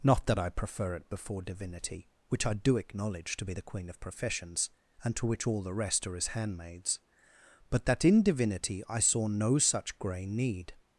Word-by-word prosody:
Not - - +6
that - - +3
I - - -1
prefer 90 -1 -5
it 80 - -13
before 100 -2 -7
divinity, 90 -1 -9 0.2
which - - 0
I - - +1
do 120 +5 +3
acknowledge 100 -4 -5
to 105 - -6
be 95 - -6
the - - -7
queen 90 -4 -10
of 90 - -15
professions, 85 -1 -2 0.3
and 115 -2 -1
to 120 - -1
which 115 0 -1
all 110 -4 0
the 95 -1 -7
rest 110 -2 +1
are 90 - -7
as 90 - +1
handmaids, 90 -4 -3 0.7
but 125 - 0
that 125 +4 +3
in 205 +7 +10
divinity 110 - +1
I 115 +1 -3
saw 110 +1 +6
no 105 +6 +3
such 120 -7 +4
grey 95 -1 -5
need. 105 -4 -3
105 Hz, 195 wpm, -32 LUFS, 90-115 Hz, 0.7 s, in